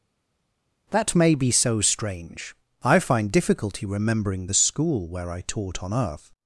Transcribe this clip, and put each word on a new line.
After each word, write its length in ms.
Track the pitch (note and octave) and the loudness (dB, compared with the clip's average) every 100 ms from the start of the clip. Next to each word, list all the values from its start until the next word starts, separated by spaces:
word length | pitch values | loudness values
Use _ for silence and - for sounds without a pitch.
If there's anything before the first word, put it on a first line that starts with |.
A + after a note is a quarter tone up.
| _ _ _ _ _ _ _ _ _ | _ _ _ _ _ _ _ _ _
"That 240 | G3+ G#3+ | -2 2
may 200 | F3 E3 | 4 6
be 160 | D3+ C3 | 6 2
so 300 | A#2 B2+ A2+ | 2 0 0
strange. 720 | G2 - G#2+ F2+ E2 - - - _ _ | 0 -2 -6 -8 -14 -14 -16 -18 _ _
I 180 | A#2+ F3 | 4 4
find 300 | - A#2+ G#2 | 4 2 4
difficulty 540 | F3 - G3 G#2 - | 2 2 0 -2 -6
remembering 640 | G2+ G2+ G#2+ A2 G2+ F#2+ | -6 -2 0 0 -2 -4
the 80 | F#2 | -2
school 560 | G2 - - E3 B2+ E2 | 0 0 0 0 -2 -4
where 220 | F2+ F2 | -8 -8
I 100 | F2 | -8
taught 420 | - A2+ F#2+ F2 | -6 -6 -6 -6
on 100 | F#2 | -4
Earth. 400 | A#2 G#2 D2+ - _ | -2 -2 -6 -16 _